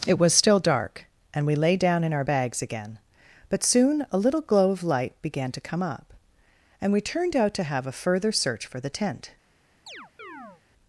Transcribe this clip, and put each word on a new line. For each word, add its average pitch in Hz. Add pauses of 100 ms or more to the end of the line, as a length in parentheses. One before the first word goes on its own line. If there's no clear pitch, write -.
It 180
was 165
still 208
dark 135 (260)
and 147
we 151
lay 160
down 175
in 160
our 143
bags 131
again, 110 (520)
but 196
soon 269
a 190
little 269
glow 196
of 185
light 135
began 135
to -
come 165
up, 160 (640)
and 196
we 208
turned 339
out 214
to 165
have 139
a 131
further 185
search -
for 127
the 135
tent. - (1600)